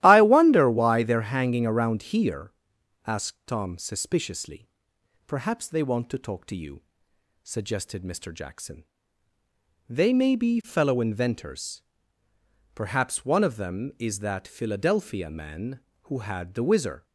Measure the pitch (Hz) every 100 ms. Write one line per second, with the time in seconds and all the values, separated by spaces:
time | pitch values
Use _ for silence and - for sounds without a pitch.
0 | 190 214 208 277 330 233 131 113 117 113
1 | 113 117 107 131 127 120 117 110 117 110
2 | - 220 165 73 85 _ _ _ _ _
3 | - 107 - _ - 117 95 87 - 101
4 | - 175 - 90 - 73 _ _ _ _
5 | _ _ _ 143 202 233 - 156 139 120
6 | 120 135 - 95 - 95 76 71 _ _
7 | _ _ _ _ - 117 98 104 - 98
8 | 92 85 - 80 69 - - 73 _ _
9 | _ _ _ _ _ _ _ _ _ 120
10 | 202 254 262 254 233 233 - 170 143 127
11 | 113 107 123 113 78 64 - - _ _
12 | _ _ _ _ _ _ _ - 101 127
13 | 127 - 123 180 196 107 92 92 127 -
14 | 117 104 104 95 - - 117 101 160 208
15 | - 98 80 80 76 78 117 135 _ _
16 | - 131 101 95 90 95 131 214 107 67
17 | _